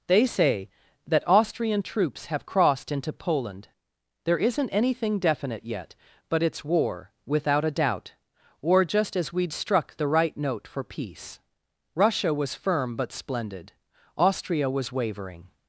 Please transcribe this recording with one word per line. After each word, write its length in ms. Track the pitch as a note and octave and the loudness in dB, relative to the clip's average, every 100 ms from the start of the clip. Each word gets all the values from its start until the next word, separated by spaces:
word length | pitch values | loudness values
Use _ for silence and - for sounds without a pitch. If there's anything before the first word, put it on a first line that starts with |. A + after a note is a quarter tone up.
| - | 4
They 180 | F#3+ | 4
say 460 | B3 - D3+ G#2 F#2+ _ _ _ - | 4 2 2 2 -6 _ _ _ 0
that 220 | D#3 - | 0 6
Austrian 540 | G3 A3+ - A3+ G#3 | 4 4 -4 -2 -2
troops 440 | - A3+ E3 - - | -2 0 -2 -2 -6
have 200 | D3+ - | -6 -2
crossed 460 | G3 E3 C3 - | 4 4 2 -4
into 200 | C#3+ D#3 | -4 -4
Poland. 560 | - - D3+ A#2 F#2+ - _ _ _ _ _ - | -6 -2 -2 -2 -10 -18 _ _ _ _ _ -2
There 120 | E3+ | 2
isn't 320 | A3 A#3 C#4 | 2 0 0
anything 500 | G3 B3+ B3 A3 G#3 | 0 0 0 -2 0
definite 460 | E3 D3+ C3 A2+ A#2 | 0 0 -4 -6 -6
yet, 300 | G#2 E2 - _ _ _ | -8 -8 -20 _ _ _
but 120 | D#3+ | 0
it's 220 | D#3+ - | 0 -2
war, 480 | D3 E3+ A#2+ F2 E2+ _ - | -2 2 2 -2 -12 _ -4
without 380 | D3 D3 D3 | -2 2 2
a 80 | D#3 | 0
doubt, 420 | D3+ C#3 G2 - _ _ _ _ _ | 0 0 0 -8 _ _ _ _ _
war 240 | D#3 F#3 F3 | 2 4 4
just 300 | G#3 G#3+ A3+ | 0 0 -2
as 180 | - | -2
we'd 200 | F3+ F3+ | -2 -4
struck 420 | - - F#3+ - - | -6 0 0 0 -4
the 100 | D3 | 0
right 280 | D#3 E3 - | 2 2 -2
note 320 | D3 A#2 - | -4 -4 -6
for 160 | C#3 | -10
peace. 560 | B2+ - G#2+ E2 - - _ _ _ _ _ D#3 | -8 -8 -10 -10 -16 -18 _ _ _ _ _ 0
Russia 380 | G#3+ - F3 | 2 2 -2
was 220 | D3 C#3 - | 0 -4 -4
firm 400 | F#3+ E3 B2+ A#2 | -2 0 -2 -4
but 160 | B2 | -6
splendid. 600 | - - B2 G#2+ F#2+ F2+ _ _ _ _ - | -8 -6 -4 -4 -8 -14 _ _ _ _ 2
Austria 520 | F3+ F#3 - D#3+ C3+ | 2 2 -2 0 0
was 220 | C3+ B2+ | -2 -2
wavering. 580 | B2+ A#2 G2+ F#2+ E2+ F#2 _ | -2 -2 -4 -8 -12 -18 _